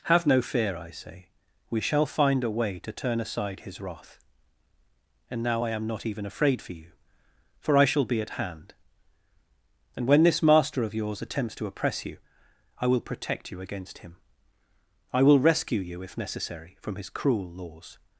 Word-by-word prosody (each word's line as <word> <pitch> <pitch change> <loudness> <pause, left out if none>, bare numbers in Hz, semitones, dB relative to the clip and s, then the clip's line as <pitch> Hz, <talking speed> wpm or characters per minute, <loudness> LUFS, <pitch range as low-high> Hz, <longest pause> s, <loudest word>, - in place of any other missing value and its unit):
Have 170 0 +5
no 130 -3 +6
fear, 110 -6 -1
I 85 -1 -10
say, 90 +2 -14 0.4
we 115 - 0
shall 150 +6 +2
find 140 -2 +2
a 120 - 0
way 105 -4 -2
to 110 - -8
turn 115 0 -2
aside 100 -3 -5
his - - -11
wrath; - - -11 1.1
and 115 -2 -4
now 120 -1 0
I 120 -1 -1
am 110 0 -3
not 110 -1 -5
even 105 -2 -4
afraid 130 +6 +1
for - - -11
you, 85 0 -14 0.7
for 150 - +2
I 140 - +9
shall 140 0 +3
be 115 -3 0
at 110 - -8
hand. 80 -4 -6 1.2
And 120 - -3
when 145 +4 +7
this 170 0 +5
master 155 -5 +5
of 110 -1 -5
yours 105 -2 -3
attempts - - -4
to - - -6
oppress - - -3
you, - - -9 0.6
I 125 - -1
will 125 -1 +4
protect - - -6
you 95 - -9
against 95 0 -9
him. 85 0 -17 1.0
I 130 +1 +5
will 145 0 +9
rescue 150 -7 +3
you, 90 -1 -8
if 95 - -12
necessary, 85 +2 -6
from 105 - -6
his 100 -1 -8
cruel 110 -10 -1
laws. 85 -2 -13
110 Hz, 185 wpm, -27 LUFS, 95-135 Hz, 1.2 s, I